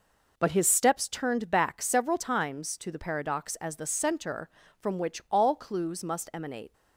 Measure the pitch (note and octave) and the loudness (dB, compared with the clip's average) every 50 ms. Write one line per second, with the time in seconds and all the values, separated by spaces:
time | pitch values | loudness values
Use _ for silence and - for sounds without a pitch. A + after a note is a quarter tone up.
0 | _ _ _ _ _ _ _ _ E3 E3 D#3 G3 F3 - - - - B3 C4+ - | _ _ _ _ _ _ _ _ 0 2 4 4 4 4 4 6 6 4 4 4
1 | - - - - C#4 B3 A#3+ A#3+ G#3+ E3+ F#3 F3+ D#3+ - - - - - - B3 | -2 -6 -4 -4 -2 0 0 0 0 2 4 4 4 2 0 -6 -2 2 2 2
2 | A#3+ C#4+ E4+ E4+ - - B3 G#3+ D#3+ C#3+ C3+ C#3+ D#3+ - - - - F#3 D#3+ D3+ | 4 2 -2 -2 0 -2 0 0 0 -2 -4 -6 -6 -8 -8 -6 -8 -8 -8 -6
3 | - F3 D#3 D3+ D3 D#3 C#3+ D3 - - - - - D#3+ D3+ - D#3 - - - | -6 -4 -4 -2 -2 -2 -2 -4 -4 -8 -10 -6 -6 -8 -6 -6 -6 -4 -2 0
4 | - D4+ E4+ D#4 - F3 B2+ A2 E3 _ _ _ - - _ _ - G#3 F#3+ F3+ | 0 0 0 -2 -4 -6 -6 -6 -8 _ _ _ -20 -20 _ _ -4 -4 -2 0
5 | F3 D#3+ - - - _ - G3+ G#3+ B3+ D4 _ - - G#3+ F3+ E3+ E3 F3 - | -2 -4 -4 -8 -6 _ 4 4 4 4 2 _ -6 -6 -2 -2 -2 -2 -4 -6
6 | - E3 E3 E3+ - - - E3 D#3+ D3 C3 A2+ - - _ _ _ _ _ | -4 -4 -4 -4 -6 -8 -8 -8 -8 -8 -8 -10 -12 -14 _ _ _ _ _